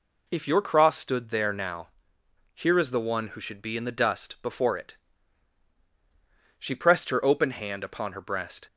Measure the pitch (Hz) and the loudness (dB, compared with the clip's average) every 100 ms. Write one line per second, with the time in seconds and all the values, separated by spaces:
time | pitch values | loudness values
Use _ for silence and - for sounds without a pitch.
0 | _ _ _ 165 - 170 202 156 156 - | _ _ _ -6 2 0 4 6 6 4
1 | - 127 113 110 104 101 95 85 82 _ | -4 -4 -2 0 0 -2 -6 -6 -12 _
2 | _ _ _ _ _ - 165 180 143 123 | _ _ _ _ _ -4 2 2 2 0
3 | 113 113 110 107 - 101 110 113 120 120 | 0 -2 -4 -10 -12 -10 -8 -6 -6 0
4 | 117 92 - - 120 - 123 92 - - | 0 0 -8 -8 -8 0 0 0 -8 -20
5 | _ _ _ _ _ _ _ _ _ _ | _ _ _ _ _ _ _ _ _ _
6 | _ _ _ _ _ _ - 131 170 175 | _ _ _ _ _ _ -8 2 4 4
7 | - 127 139 147 143 123 104 101 95 - | 2 0 2 4 2 -2 -8 -6 -8 -6
8 | 107 98 92 95 87 - - | -6 -8 -6 -6 -6 -12 -14